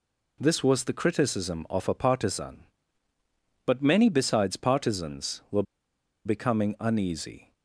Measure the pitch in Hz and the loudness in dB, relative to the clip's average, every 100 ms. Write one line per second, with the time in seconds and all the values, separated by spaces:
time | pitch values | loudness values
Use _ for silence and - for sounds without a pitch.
0 | _ _ _ _ 131 170 135 131 - - | _ _ _ _ 0 2 2 2 0 -2
1 | 170 170 139 104 90 82 78 92 - 92 | -2 0 0 -2 -6 -8 -4 -2 -2 0
2 | 127 127 104 - 69 69 - _ _ _ | 0 0 -2 -4 -10 -14 -20 _ _ _
3 | _ _ _ _ _ _ - 127 143 185 | _ _ _ _ _ _ -2 0 4 4
4 | 233 139 127 117 98 - 127 139 127 95 | 4 4 2 2 0 0 0 0 0 -4
5 | 80 71 - - _ 101 98 _ _ _ | -6 -8 -10 -10 _ -2 -2 _ _ _
6 | _ _ - 104 127 110 104 104 113 110 | _ _ -6 -2 0 0 0 -2 -2 0
7 | 95 78 - - _ _ | -2 -4 -8 -16 _ _